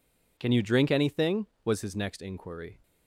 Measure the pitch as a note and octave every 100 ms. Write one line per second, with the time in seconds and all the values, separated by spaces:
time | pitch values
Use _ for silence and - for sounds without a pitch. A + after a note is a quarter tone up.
0 | _ _ _ _ A#2+ A#2+ G2+ B2 C#3+ C#3
1 | D3 - D#3+ G#3 G#3 _ - A2 G#2 G2+
2 | G2 - F#2+ F#2 F#2 E2+ E2+ - _ _